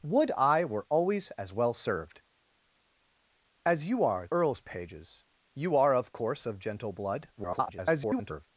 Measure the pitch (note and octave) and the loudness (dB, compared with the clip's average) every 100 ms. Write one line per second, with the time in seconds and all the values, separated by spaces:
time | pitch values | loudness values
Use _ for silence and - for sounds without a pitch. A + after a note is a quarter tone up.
0 | D3 A#3+ D#4 - C#3 D#3 E3+ G#2 - D#3 | 4 4 4 4 4 4 2 -4 0 2
1 | F3 G#3 - - F#2+ G2 A#2+ A#2 - F2+ | 2 0 -4 -8 -6 0 0 0 -2 -2
2 | D#2+ - _ _ _ _ _ _ _ _ | -4 -16 _ _ _ _ _ _ _ _
3 | _ _ _ _ _ _ - E3+ D#3+ B3 | _ _ _ _ _ _ 0 0 0 0
4 | C#3+ F#2 F2+ F3 D#3+ A#2+ - F2+ F2 D#2 | 2 0 -2 0 2 0 -10 -12 -12 -14
5 | E2 - _ _ _ C3+ F3 D3 C#3 B2+ | -18 -20 _ _ _ -8 0 4 6 4
6 | A#2+ - A2+ C#3+ A#2+ G2+ A2 G#2 A2+ F#2+ | 0 -4 -4 -2 -6 -6 -8 -6 -8 -6
7 | G2 A#2 - - F2+ F2+ - - F#2 D#3+ | -4 -4 -8 -10 -6 -2 -4 -2 0 0
8 | A2+ A#3+ - D#2 - | 0 -2 -4 -12 -12